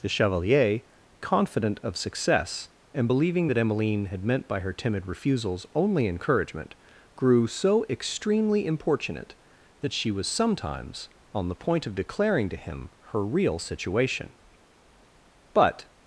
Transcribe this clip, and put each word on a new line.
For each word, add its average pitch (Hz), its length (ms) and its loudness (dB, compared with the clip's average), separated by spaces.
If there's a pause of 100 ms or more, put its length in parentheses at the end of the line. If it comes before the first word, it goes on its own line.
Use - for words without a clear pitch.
The - 80 -4
Chevalier, 107 720 4 (400)
confident 120 640 0
of 113 120 -4
success, - 720 -2 (220)
and 123 160 0
believing 165 440 2
that 123 100 2
Emmeline 107 480 0
had 95 180 -6
meant 123 240 -2
by 98 120 -2
her 92 120 -4
timid 98 360 -4
refusals 104 680 -2
only 170 320 2
encouragement, 87 720 -2 (400)
grew 120 320 6
so 202 420 2
extremely 214 760 0
importunate, 147 680 -2 (460)
that - 120 -2
she - 180 -2
was 98 180 -2
sometimes 80 800 -2 (260)
on 92 140 -2
the 90 80 -2
point 165 300 -2
of 107 80 -6
declaring 131 560 0
to 80 60 -8
him 69 340 -10 (220)
her 104 120 0
real 120 340 0
situation. - 760 -4 (1160)
But - 360 4 (180)